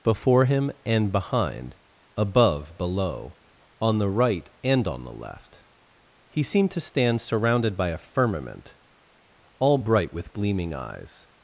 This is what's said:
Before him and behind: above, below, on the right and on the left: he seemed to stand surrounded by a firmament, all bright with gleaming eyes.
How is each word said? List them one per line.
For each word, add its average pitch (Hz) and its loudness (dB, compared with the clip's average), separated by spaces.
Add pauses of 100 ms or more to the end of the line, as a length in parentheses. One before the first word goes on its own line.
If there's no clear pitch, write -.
Before 123 4
him 139 0 (120)
and 107 2
behind: 82 -2 (420)
above, 95 2
below, 87 -4 (440)
on 110 2
the 101 2
right 101 0 (140)
and 127 2
on 64 -6
the 58 -12
left: - -16 (600)
he - -4
seemed 196 2
to - -6
stand 120 0
surrounded 113 0
by 90 0
a 82 -6
firmament, 76 -4 (800)
all 143 4
bright 110 2
with 82 -8
gleaming 95 -2
eyes. 53 -12 (140)